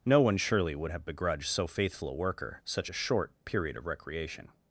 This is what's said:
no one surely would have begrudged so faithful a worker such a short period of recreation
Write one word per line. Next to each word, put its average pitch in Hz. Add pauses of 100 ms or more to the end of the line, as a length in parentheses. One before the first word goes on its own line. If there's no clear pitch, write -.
no 135
one 110
surely 92
would 78
have 82
begrudged 78
so 90
faithful 92
a 65
worker 82
such -
a 90
short - (120)
period 78
of 64
recreation 80 (220)